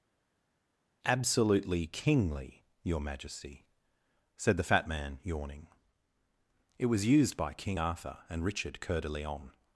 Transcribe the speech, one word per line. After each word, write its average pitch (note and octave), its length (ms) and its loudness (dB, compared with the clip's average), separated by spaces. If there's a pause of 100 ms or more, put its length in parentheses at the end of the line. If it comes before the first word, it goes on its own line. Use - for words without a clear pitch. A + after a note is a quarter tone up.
(1040)
"Absolutely G#2 840 2
kingly, E2+ 760 0 (220)
your E2 160 0
Majesty," C#2+ 680 -10 (680)
said G#2+ 200 2
the F2 140 -2
fat F#2+ 180 4
man, C#2+ 360 -6
yawning. D2 460 -8 (1080)
"It B2 100 0
was G#2+ 180 2
used C3+ 320 6
by D2+ 160 -2
King F#2+ 260 -4
Arthur E2 400 -4 (140)
and E2 120 -4
Richard E2+ 380 -4
Coeur E2 200 -2
de D#2 80 -6
Leon." D2 440 -6 (240)